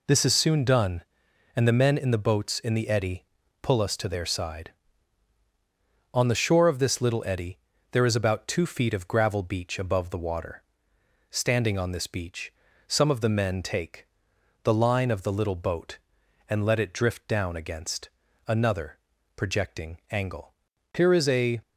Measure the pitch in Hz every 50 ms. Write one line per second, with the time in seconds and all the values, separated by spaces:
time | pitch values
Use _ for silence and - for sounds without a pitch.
0 | _ - 147 - - 135 - - - 160 160 151 127 110 131 123 104 92 90 85
1 | - _ _ _ _ _ _ _ _ _ _ 117 117 117 117 120 131 139 143 147
2 | 139 127 120 110 104 117 110 104 104 - - - - 117 110 110 110 - 107 104
3 | 95 92 92 - _ _ _ _ _ _ _ _ - - 135 113 104 95 - -
4 | - 98 87 87 85 - - - 90 82 78 80 82 - _ _ _ _ _ _
5 | _ _ _ _ _ _ _ _ _ _ _ _ _ _ _ _ _ _ _ _
6 | _ _ - 123 123 123 113 - - - 165 170 170 170 147 127 135 120 - -
7 | 120 123 117 113 - 98 95 90 87 87 - _ _ _ _ _ _ _ - 123
8 | 123 120 110 117 107 110 107 - _ - - 175 175 - - - 123 113 107 98
9 | 90 - - 113 110 107 101 104 92 87 98 90 87 - - - 95 87 95 92
10 | 90 87 - 90 85 82 82 85 80 - - - _ _ _ _ _ _ _ _
11 | _ _ _ _ _ _ - - - - 123 123 117 110 101 98 90 90 90 90
12 | - - - 95 85 87 - - - - _ _ _ _ _ _ _ _ - -
13 | 147 151 143 113 117 110 107 101 98 95 90 95 90 - - 95 85 - - -
14 | _ _ _ _ _ _ _ _ _ _ _ _ _ 113 110 107 117 120 123 127
15 | 127 123 110 98 - 107 98 101 107 101 95 87 - 98 87 80 - - - -
16 | _ _ _ _ _ _ _ _ _ - 110 107 101 110 110 110 107 90 - -
17 | 120 113 - - _ - 113 104 98 90 85 82 80 87 82 78 80 - - -
18 | - - _ _ _ _ _ _ _ - 113 110 117 117 104 85 76 78 - _
19 | _ _ _ _ _ _ _ - 110 95 - 104 92 - _ - 82 80 85 -
20 | _ _ - 104 98 92 82 78 - _ _ _ _ _ _ _ _ _ - -
21 | 175 180 180 170 147 139 131 123 123 120 120 113 _ _ _